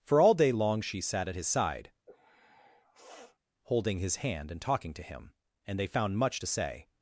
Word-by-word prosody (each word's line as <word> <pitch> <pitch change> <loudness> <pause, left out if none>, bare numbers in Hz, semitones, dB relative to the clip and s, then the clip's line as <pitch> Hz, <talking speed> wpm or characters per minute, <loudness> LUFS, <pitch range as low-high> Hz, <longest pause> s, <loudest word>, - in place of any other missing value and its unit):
For 145 - +5
all 215 +7 +10
day 155 -10 +5
long 110 -2 +1
she 100 -3 -5
sat 95 0 -2
at 95 - -6
his 90 -2 -4
side, - - 0 1.7
holding 110 -5 -1
his 90 -1 -1
hand 75 +1 -5
and 85 - -11
talking 80 - -2
to - - -12
him, - - -15 0.3
and 100 0 -5
they 100 - -2
found 100 +2 -1
much 130 +3 0
to - - -9
say. - - -3
100 Hz, 190 wpm, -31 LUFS, 90-115 Hz, 1.7 s, all